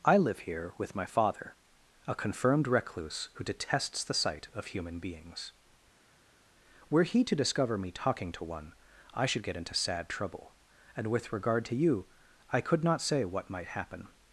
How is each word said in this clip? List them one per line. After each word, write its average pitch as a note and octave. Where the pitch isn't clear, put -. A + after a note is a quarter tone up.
I F3
live C3+
here E2+
with G2
my F#2
father -
a -
confirmed C3
recluse G#2
who -
detests -
the -
sight -
of G#2
human E2+
beings; E2+
were D#3+
he A#3
to F#3+
discover B2+
me F#2+
talking G2
to E2+
one D#2+
I B2
should A#2+
get F2
into E2+
sad F2
trouble, -
and A2
with A2+
regard A2+
to A#2
you C3+
I B2+
could E3
not E3
say C3+
what F2+
might F2+
happen." F#2